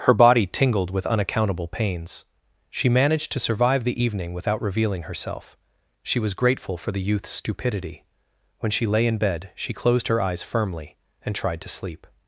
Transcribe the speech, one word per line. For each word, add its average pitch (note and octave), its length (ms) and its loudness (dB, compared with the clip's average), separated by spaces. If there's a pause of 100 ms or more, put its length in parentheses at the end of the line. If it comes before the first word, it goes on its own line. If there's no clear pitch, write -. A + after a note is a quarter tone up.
Her B2 100 8
body A#2+ 320 8
tingled G#2+ 420 0
with F#2 160 -4
unaccountable G#2 600 0
pains. F2 580 -6 (460)
She - 180 0
managed C#3 440 2
to A#2+ 60 -2
survive B2 440 2
the A#2+ 200 -2
evening G2 320 -2
without G#2 280 -2
revealing G2+ 420 0
herself. - 540 -8 (460)
She - 180 -2
was G#2 140 0
grateful B2 420 0
for G2+ 160 -4
the G2 80 -2
youth's G2+ 280 0
stupidity. G2 760 -4 (540)
When A2 120 -2
she A2+ 160 0
lay A2 200 4
in A2+ 100 2
bed F#2+ 380 -2
she - 180 -8
closed B2 340 2
her A2+ 140 2
eyes F#2 200 0
firmly F#2 540 -4 (300)
and G#2+ 100 -2
tried E2+ 260 -2
to - 80 -6
sleep. - 380 -4 (200)